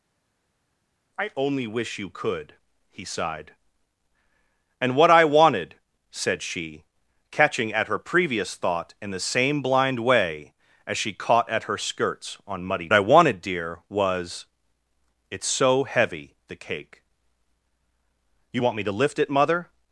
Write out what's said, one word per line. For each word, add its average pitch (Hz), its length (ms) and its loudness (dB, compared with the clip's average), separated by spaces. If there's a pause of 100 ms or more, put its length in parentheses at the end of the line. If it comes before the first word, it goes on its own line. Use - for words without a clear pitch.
(1160)
'I 208 200 -6
only 135 320 -2
wish 113 300 -6
you 98 120 -8
could,' 85 460 -6 (340)
he - 140 -16
sighed. 80 480 -8 (1300)
'And 127 140 0
what 165 160 8
I 165 120 8
wanted,' 147 520 4 (340)
said 92 320 -4
she, 80 420 -10 (460)
catching 131 420 0
at 104 160 0
her 104 100 -2
previous 135 580 -2
thought 85 440 -4
in 101 120 -10
the 92 80 -8
same 135 420 -2
blind 131 380 0
way 92 540 0 (320)
as 104 120 -6
she 104 160 -6
caught - 360 2
at 110 140 -2
her 101 140 -6
skirts - 680 -6
on 92 180 -10
muddy 92 300 -6
I 104 80 8
wanted, 123 420 6
dear, 85 440 -8
was 92 600 -2 (840)
it's - 180 -10
so 135 360 2
heavy, 90 500 -2 (140)
the - 100 -14
cake' - 460 -12 (1500)
'You 123 120 -2
want 120 160 0
me 104 80 -6
to 101 80 -2
lift 131 260 0
it, 147 100 0
mother?' 147 420 0 (200)